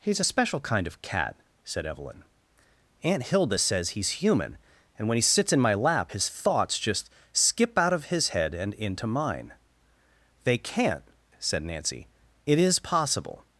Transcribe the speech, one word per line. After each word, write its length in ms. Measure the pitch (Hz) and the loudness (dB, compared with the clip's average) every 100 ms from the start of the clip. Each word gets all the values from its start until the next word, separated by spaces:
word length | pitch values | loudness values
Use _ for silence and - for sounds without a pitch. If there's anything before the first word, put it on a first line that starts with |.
"He's 180 | 208 196 | 0 0
a 60 | |
special 360 | 185 - 247 156 | 2 2 0 -2
kind 260 | - 107 82 | 0 0 0
of 160 | - | -8
cat," 340 | - 98 65 - _ _ | -6 -2 -4 -6 _ _
said 220 | - 92 | -8 -6
Evelyn. 400 | 78 71 69 - - _ _ _ _ _ _ _ | -6 -8 -12 -16 -20 _ _ _ _ _ _ _
"Aunt 220 | 151 160 | -2 -2
Hilda 360 | 123 196 147 95 | 0 2 2 0
says 320 | - 95 87 | 2 0 -2
he's 320 | 107 95 - | -4 -4 0
human, 340 | 190 - 76 - _ _ _ - | 2 2 0 -10 _ _ _ -4
and 120 | 110 | 0
when 80 | 117 | 2
he 40 | |
sits 320 | 110 - 196 | 4 2 4
in 60 | 147 | 4
my 160 | 120 | 4
lap 380 | 101 143 156 87 | 4 2 0 -2
his 180 | 101 - | -4 -4
thoughts 500 | - 208 147 95 - | -2 0 2 0 -2
just 320 | 113 98 - - _ | -2 -2 -6 -20 _
skip 460 | - - - 233 - | 0 0 2 2 2
out 160 | 175 | 2
of 120 | 180 143 | 0 -2
his 220 | 175 - | -2 0
head 240 | 90 78 | 0 -2
and 200 | 85 101 | -2 -6
into 320 | 104 107 92 113 | -4 -6 -4 -4
mine." 480 | 123 151 71 60 - _ _ _ _ _ _ _ _ | -2 -2 -4 -10 -20 _ _ _ _ _ _ _ _
"They 140 | - 123 | 0 0
can't," 460 | - - 233 76 - _ _ _ | 0 0 0 0 -8 _ _ _
said 240 | - 82 | -4 -2
Nancy. 440 | 80 80 - 64 - _ _ _ - | -4 -6 -6 -8 -16 _ _ _ 0
"It 120 | 147 | 4
is 200 | 185 175 | 4 2
possible." 680 | - 170 147 - - - _ | 0 0 0 -2 -6 -16 _